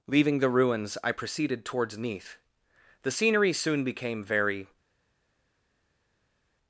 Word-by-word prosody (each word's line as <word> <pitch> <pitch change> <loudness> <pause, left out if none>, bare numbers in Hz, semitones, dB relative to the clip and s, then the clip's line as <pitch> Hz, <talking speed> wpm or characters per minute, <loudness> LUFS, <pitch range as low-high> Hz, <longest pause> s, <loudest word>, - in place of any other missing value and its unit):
Leaving 145 +1 +4
the 135 -1 +4
ruins 120 -5 +1
I 120 - +2
proceeded 130 -2 -4
towards 115 -3 -3
Neath. 110 -5 -8 0.7
The 135 - -1
scenery 210 - +4
soon 150 -2 0
became 120 -3 -5
very 100 -2 0
125 Hz, 105 wpm, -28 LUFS, 110-145 Hz, 0.7 s, Leaving